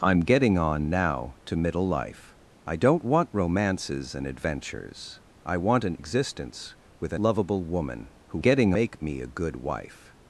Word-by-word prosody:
I'm 90 -2 +6
getting 120 +1 +5
on 75 -2 0
now 70 -8 -1
to - - -5
middle 85 +2 0
life. 70 -9 -5 0.3
I 80 - -4
don't 135 - +4
want 160 +8 +3
romances 90 -8 -1
and 70 0 -6
adventures 65 -2 -7 0.2
I 85 +2 -2
want 120 +7 +3
an 90 -5 -3
existence - - -5 0.2
with - - -6
a - - -3
lovable 105 -3 +1
woman 80 -7 -5 0.2
who - - -7
getting 125 -7 +5
make 115 -5 0
me 75 -4 -5
a 60 - -8
good 60 - -5
wife. - - -9
90 Hz, 165 wpm, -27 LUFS, 75-105 Hz, 0.3 s, I'm